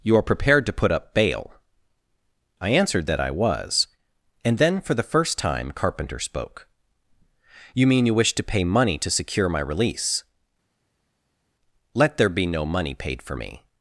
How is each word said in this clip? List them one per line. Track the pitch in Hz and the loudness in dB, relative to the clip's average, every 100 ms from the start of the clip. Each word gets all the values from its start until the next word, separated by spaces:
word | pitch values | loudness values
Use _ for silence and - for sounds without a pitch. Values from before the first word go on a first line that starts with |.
"You | 107 | 4
are | 110 | 2
prepared | - - 139 143 | 4 0 4 2
to | 117 | 2
put | - 101 | 0 0
up | 80 - | 0 -2
bail?" | - 104 55 - _ _ _ _ _ _ _ _ _ _ _ | 0 0 -2 -10 _ _ _ _ _ _ _ _ _ _ _
I | 92 | 0
answered | 147 196 95 78 | 2 2 -2 -2
that | 76 | -2
I | 65 | -2
was; | 76 110 57 50 - - _ _ _ _ _ | -2 -2 -2 -4 -4 -4 _ _ _ _ _
and | 120 117 | -2 2
then | 156 190 | 2 2
for | - | -2
the | 120 | -2
first | - 156 160 - | 0 0 0 -2
time | 90 65 65 | -2 -4 -6
Carpenter | - 92 - 69 67 | -4 -4 -2 -8 -8
spoke. | - 65 65 - - _ _ _ _ _ _ _ _ - - | -8 -8 -8 -14 -20 _ _ _ _ _ _ _ _ -20 -6
"You | 123 131 | 2 4
mean | 131 120 | 4 4
you | |
wish | 110 110 - | 4 2 0
to | |
pay | - 107 | -2 0
money | 90 107 120 73 | 2 2 2 0
to | - | -4
secure | - 90 - 92 | -4 -2 -2 0
my | 80 | 0
release? | 69 78 117 - - - _ _ _ _ _ _ _ _ _ _ _ _ _ _ _ _ _ | -4 -2 -2 -2 -6 -6 _ _ _ _ _ _ _ _ _ _ _ _ _ _ _ _ _
Let | - 151 - | 0 0 2
there | 104 | 0
be | 87 87 | 2 -2
no | 80 76 | -2 -2
money | 90 78 67 | -2 -4 -6
paid | - 64 | -8 -10
for | - | -8
me." | 64 50 50 _ _ | -10 -10 -14 _ _